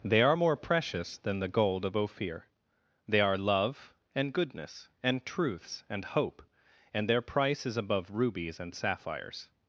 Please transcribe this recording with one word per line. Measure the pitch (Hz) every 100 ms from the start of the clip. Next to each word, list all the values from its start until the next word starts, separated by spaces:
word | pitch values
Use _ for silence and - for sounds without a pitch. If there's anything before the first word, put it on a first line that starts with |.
They | 101 110
are | 127
more | 170 170 147
precious | - 170 - 113 - -
than | 110 98
the | 95
gold | 113 104 95
of | 95 104
Ophir. | 104 - 95 85 - _ _ _ _ _ -
They | 104
are | 101 98
love | 98 98 107 143 - _ _ 135
and | 139
goodness | 156 160 82 76 - - _
and | 127 127 -
truths | - 151 85 - - _
and | 104 -
hope, | 156 113 - - _ _ _ _
and | 107 107
their | 120
price | - 143 139 143 131
is | 110
above | 101 101 90
rubies | 104 123 92 82 82
and | 87
sapphires. | - 104 92 85 71 - - - _